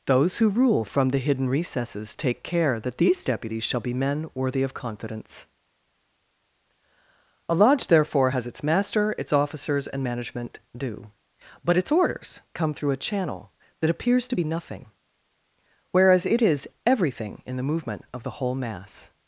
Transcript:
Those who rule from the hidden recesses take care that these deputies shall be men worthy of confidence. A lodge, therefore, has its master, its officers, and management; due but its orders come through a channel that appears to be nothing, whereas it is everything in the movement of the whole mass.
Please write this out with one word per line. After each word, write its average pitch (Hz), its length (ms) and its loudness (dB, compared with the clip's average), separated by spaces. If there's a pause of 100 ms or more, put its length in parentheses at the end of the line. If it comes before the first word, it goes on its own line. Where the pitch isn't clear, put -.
Those 139 320 2
who 220 120 4
rule 202 340 4
from 131 260 0
the 131 100 0
hidden 131 280 0
recesses 123 680 -4
take - 280 -4
care 156 360 0
that 120 180 -6
these - 260 2
deputies 113 400 -2
shall - 180 -2
be 120 120 -4
men 143 400 -2
worthy 131 300 -2
of 135 100 -4
confidence. 110 720 -10 (2000)
A 170 80 2
lodge, 233 320 4
therefore, 143 440 4
has 127 180 -2
its - 160 -10
master, 202 560 0
its - 140 -2
officers, 143 540 0
and 135 160 -4
management; 120 580 -6 (160)
due 117 340 -8 (540)
but 170 120 4
its - 140 0
orders - 500 0 (120)
come 151 220 0
through 143 160 -2
a 135 60 0
channel 180 540 -4 (300)
that 160 100 4
appears 247 380 0
to 214 100 -2
be 175 100 0
nothing, 156 440 -6 (1040)
whereas 185 340 6
it 233 160 2
is 156 260 2 (180)
everything 165 600 0
in 127 120 -6
the 127 60 -2
movement 143 500 -4
of 120 100 -10
the 123 80 -4
whole 127 240 -4
mass. 110 560 -8 (160)